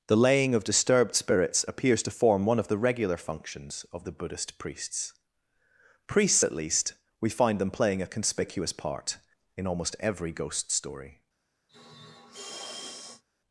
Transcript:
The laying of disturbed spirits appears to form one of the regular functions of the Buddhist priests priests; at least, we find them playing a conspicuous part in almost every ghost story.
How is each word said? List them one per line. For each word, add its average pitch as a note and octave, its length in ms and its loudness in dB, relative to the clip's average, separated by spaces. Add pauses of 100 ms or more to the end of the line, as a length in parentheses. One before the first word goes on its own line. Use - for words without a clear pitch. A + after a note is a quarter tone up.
The G#2 100 6
laying C3 380 6
of G#2 80 2
disturbed A#2+ 520 4
spirits - 520 2
appears A#2 360 2
to - 80 -2
form G2+ 340 4
one A#2 140 4
of G2+ 80 -2
the G#2+ 100 0
regular A2 400 0
functions - 760 -10
of E2+ 140 -12
the F#2 60 -8
Buddhist D#2 480 -10
priests - 540 -8 (920)
priests; - 360 4
at - 120 2
least, D#2 400 -2 (260)
we A2+ 120 0
find A2 280 2
them G2 120 0
playing F#2+ 320 0
a F2 40 -4
conspicuous - 640 -4
part - 460 -8 (400)
in F#2+ 100 -6
almost F2 320 -4
every F2 340 -4
ghost - 380 -6
story. C#2 540 -6 (2250)